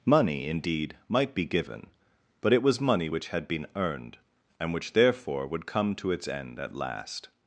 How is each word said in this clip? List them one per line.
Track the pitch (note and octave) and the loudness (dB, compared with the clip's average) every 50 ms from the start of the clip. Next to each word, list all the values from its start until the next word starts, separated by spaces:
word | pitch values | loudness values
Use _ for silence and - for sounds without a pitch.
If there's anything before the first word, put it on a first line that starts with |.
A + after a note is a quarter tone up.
| _ | _
Money, | A#2+ C#3+ D#3 B2+ F2 D2 C#2 C2+ | 6 6 6 6 2 0 -2 -2
indeed, | D2+ E2 E2 D2 F2 E2 D#2 D2+ C#2+ - - _ | -2 -2 -2 0 -2 -2 -2 -2 -6 -8 -18 _
might | _ G#2+ B2+ C#3 C3+ - | _ 0 0 0 0 -2
be | F#2+ F2 | -4 -4
given, | - - F2+ - - A1+ - - - _ _ _ _ _ _ _ _ _ _ | 0 -2 -2 -2 -2 -12 -14 -14 -18 _ _ _ _ _ _ _ _ _ _
but | - G#2+ B2+ | 4 4 4
it | A#2+ B2 | 6 6
was | C#3 B2 A#2 | 4 2 2
money | C#3 C3+ A2+ F2+ E2 | 2 2 2 2 2
which | D#2 D#2+ D#2+ - | -2 -2 -4 -4
had | - - E2+ D2+ | -4 -6 -6 -4
been | - E2+ D#2 D2 - _ | -4 -4 -6 -6 -8 _
earned, | G2+ F#2+ E2+ D2 C2 A#1+ A#1 - - _ _ _ _ _ _ _ _ | -4 -2 -2 -4 -6 -10 -14 -18 -20 _ _ _ _ _ _ _ _
and | E2 E2 E2 | -4 -2 -2
which | E2+ - - - | -4 -6 2 6
therefore | G#2+ A#2+ B2+ A#2+ - - - C#2 C2+ C#2 | 6 6 6 6 0 -6 -6 -4 -4 -4
would | C#2 D#2 E2+ - | -4 -6 -6 -6
come | - - G#2+ G#2 G#2 G2 | -2 -2 0 0 0 -2
to | - - F#2 | -2 -2 -2
its | F2+ E2+ - C#2 | -2 -2 -4 -6
end | C#2 C#2 C2+ B1 A#1+ - | -6 -6 -8 -10 -10 -10
at | C#2 A1+ - | -10 -8 -6
last. | C#2 C2+ B1+ A1+ G#1 - - - - - - _ _ _ | -6 -6 -6 -6 -8 -10 -12 -14 -14 -14 -18 _ _ _